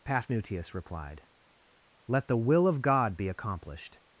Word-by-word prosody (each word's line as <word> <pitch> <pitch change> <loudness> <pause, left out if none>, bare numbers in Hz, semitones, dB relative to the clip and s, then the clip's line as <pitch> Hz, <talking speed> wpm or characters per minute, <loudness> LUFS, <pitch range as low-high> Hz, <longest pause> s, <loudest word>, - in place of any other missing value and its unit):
Paphnutius 110 - -3
replied 80 -4 -11 0.8
"Let 130 +3 0
the 125 - +2
will 155 +10 +5
of 160 -8 +2
God 130 -7 +3
be 95 +2 -4
accomplished!" 95 -1 -9
115 Hz, 130 wpm, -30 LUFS, 90-135 Hz, 0.8 s, will